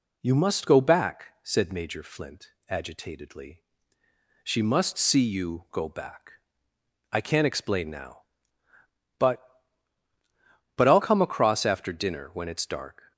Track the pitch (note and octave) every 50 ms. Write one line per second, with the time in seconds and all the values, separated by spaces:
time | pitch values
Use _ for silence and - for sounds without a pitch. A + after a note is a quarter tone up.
0 | _ _ _ _ - B2 C3 C#3 E3+ G3+ - - - - D3 C3+ B2+ C#3+ E3 F3+
1 | A#2+ F2 - - - - _ _ _ - - A2+ G2+ E2+ F#2+ F2+ E2 D#2+ - D#2
2 | D2+ - - - E2 C#2+ D2 - - _ _ _ _ _ F#2+ F2 D#2 - D#2+ -
3 | - - D#2+ C2 C#2+ C#2 - E2 C#2 C#2 - _ _ _ _ _ _ _ _ _
4 | _ _ _ _ _ _ _ _ _ - - A#2+ G#2+ G#2+ B2 E3+ F#3 - - -
5 | - - - C#3 B2 A2+ G2 F#2+ F2+ E2+ E2 E2 - _ - F2+ D#2+ D#2 - E2
6 | C#2 B1+ - - _ - - _ _ _ _ _ _ _ _ _ _ _ _ _
7 | _ _ - A2 - - D#3+ D3+ D#3 C3+ - - - - G2+ F#2 E2 D#2 D2+ C#2+
8 | C2 B1+ - - _ _ _ _ _ _ _ _ _ _ _ _ _ _ _ _
9 | _ _ _ _ C3 C3 B2 - - _ _ _ _ _ _ _ _ _ _ _
10 | _ _ _ _ _ _ _ _ _ _ _ _ _ _ _ - B2 C3 D#3 G3
11 | - - G#3+ G3 F#3 F3 - - B2 G#2+ G#2+ - - A2+ G2 - - F#2+ E2+ E2
12 | G2+ F#2+ E2+ D2 C#2 D2 - F2+ F2 E2+ E2 - - _ - C2+ C2+ C#2 _ -
13 | _ _ _